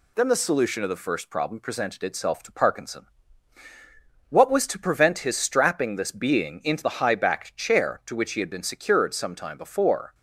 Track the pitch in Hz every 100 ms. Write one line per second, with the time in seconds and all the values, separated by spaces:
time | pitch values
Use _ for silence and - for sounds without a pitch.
0 | _ - 254 240 - 143 120 113 98 90
1 | - 85 - 80 76 110 - 113 98 -
2 | 95 - 90 80 - - 110 - - -
3 | _ _ _ - _ - - - - -
4 | _ _ _ 170 262 269 - - 180 156
5 | 156 180 135 - - 135 147 175 120 98
6 | 98 104 127 135 78 82 151 151 120 -
7 | 123 110 95 82 - - - 226 78 -
8 | - 117 113 113 90 92 - - - 190
9 | 90 - 98 87 85 78 - - 190 98
10 | - _